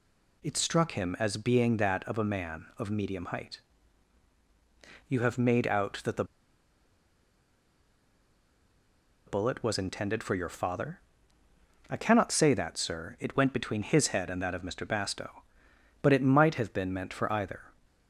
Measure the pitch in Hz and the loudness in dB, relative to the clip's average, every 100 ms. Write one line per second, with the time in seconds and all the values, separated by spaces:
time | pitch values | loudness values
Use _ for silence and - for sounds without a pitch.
0 | _ _ _ _ 156 - - 165 160 - | _ _ _ _ -8 -4 0 2 0 -2
1 | 90 - 110 107 113 123 120 110 101 95 | -4 -2 -2 -2 2 4 4 2 2 0
2 | - 117 104 101 85 80 - - 101 104 | -2 -2 -2 -2 -4 -10 -14 -10 -4 -4
3 | 98 95 90 120 - - _ _ _ _ | -4 -6 -6 -10 -10 -18 _ _ _ _
4 | _ _ _ _ _ _ _ _ - - | _ _ _ _ _ _ _ _ -20 -20
5 | _ 131 120 117 123 120 - 101 101 - | _ 0 0 2 4 4 2 0 0 -4
6 | - 107 98 _ _ _ _ _ _ _ | -4 -4 -6 _ _ _ _ _ _ _
7 | _ _ _ _ _ _ _ _ _ _ | _ _ _ _ _ _ _ _ _ _
8 | _ _ _ _ _ _ _ _ _ _ | _ _ _ _ _ _ _ _ _ _
9 | _ _ - 104 113 - 113 101 92 - | _ _ -6 -2 -2 -2 -2 -2 -4 -4
10 | 101 113 - 98 85 - 92 92 123 180 | -4 -4 -2 -4 -4 -4 -4 -4 -8 -10
11 | _ _ _ _ _ _ _ _ - 139 | _ _ _ _ _ _ _ _ -12 -6
12 | - 233 - - 156 104 82 - - 82 | 4 4 4 4 4 4 -2 -6 -6 -6
13 | 82 - - - 135 120 - 107 - 156 | -10 -8 -4 2 2 0 -4 -4 4 4
14 | - 101 87 92 92 87 90 - 87 107 | 4 0 -2 -4 -4 -4 -8 -10 -4 -2
15 | 98 - - - _ _ - _ _ _ | -2 -8 -12 -16 _ _ -20 _ _ _
16 | 143 135 135 139 156 156 107 101 92 92 | 4 6 6 6 6 4 -4 -2 -2 -4
17 | 92 - 113 107 98 - - _ _ _ | -6 -4 -2 -2 -4 -8 -18 _ _ _